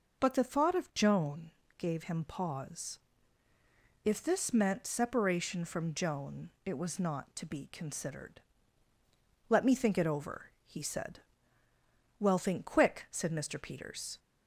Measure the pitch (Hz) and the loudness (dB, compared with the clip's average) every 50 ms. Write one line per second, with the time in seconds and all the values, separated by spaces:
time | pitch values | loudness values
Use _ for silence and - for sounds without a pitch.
0 | _ _ _ _ - 262 - 269 247 - - 277 302 339 359 359 330 - _ - | _ _ _ _ 2 4 4 2 0 2 4 4 4 4 4 0 -2 -2 _ 4
1 | 208 208 208 190 156 143 143 165 160 165 _ _ _ _ _ - - 175 165 160 | 6 6 6 6 2 0 -4 -8 -12 -16 _ _ _ _ _ -4 -2 -2 -2 -2
2 | - - 170 165 156 - - - 185 165 165 170 165 - 170 - - - - - | -4 -4 -4 -4 -4 -6 -6 -4 -4 -4 -4 -6 -8 -10 -10 -10 -10 -10 -12 -14
3 | _ _ _ _ _ _ _ _ _ _ _ _ _ _ _ _ _ _ _ _ | _ _ _ _ _ _ _ _ _ _ _ _ _ _ _ _ _ _ _ _
4 | _ 214 214 - - 311 370 381 - - - 226 202 190 196 - - - - - | _ 0 0 0 0 0 0 0 0 2 2 4 4 4 0 -2 -6 -6 -2 -2
5 | 240 240 - 247 208 190 180 175 - - - 175 170 - - 175 160 165 151 - | -2 0 2 2 2 2 2 0 -2 -2 -4 -6 -6 -4 -4 -4 -4 -2 -2 -2
6 | 180 165 147 139 139 143 143 139 156 170 _ _ _ 190 165 127 - 175 - - | -2 -2 -2 -4 -6 -8 -10 -10 -12 -12 _ _ _ -6 -4 -4 -4 -4 -2 -2
7 | 180 165 147 135 - _ _ - - 160 170 143 - - - - 170 147 - - | -2 -2 -2 -4 -8 _ _ -14 -10 -8 -8 -8 -8 -12 -12 -10 -8 -8 -8 -6
8 | - 143 127 139 135 - - - _ _ _ _ _ _ _ _ _ _ _ _ | -8 -8 -8 -8 -14 -16 -18 -20 _ _ _ _ _ _ _ _ _ _ _ _
9 | _ _ _ _ _ _ _ _ _ _ 220 - - 254 262 - - 220 185 190 | _ _ _ _ _ _ _ _ _ _ 4 6 6 6 4 4 4 2 2 4
10 | 170 160 151 147 147 - - - - - _ _ _ _ - 160 147 - - - | 2 2 0 -2 -4 -8 -10 -12 -14 -20 _ _ _ _ -12 -8 -8 -6 -6 -6
11 | - - - - _ _ _ _ _ _ _ _ _ _ _ _ _ _ _ _ | -8 -8 -12 -16 _ _ _ _ _ _ _ _ _ _ _ _ _ _ _ _
12 | _ _ _ _ 202 202 185 180 - 196 180 - 254 - - 320 277 - - - | _ _ _ _ 4 4 4 4 2 0 -2 -2 -4 2 6 6 6 6 4 -4
13 | - _ - - - 165 160 156 151 - - 139 - - 135 135 - - - - | -16 _ -6 -4 -2 -2 -2 -2 -4 -4 -8 -8 -8 -10 -10 -10 -10 -12 -10 -10
14 | - - - - _ _ _ _ _ | -10 -10 -12 -14 _ _ _ _ _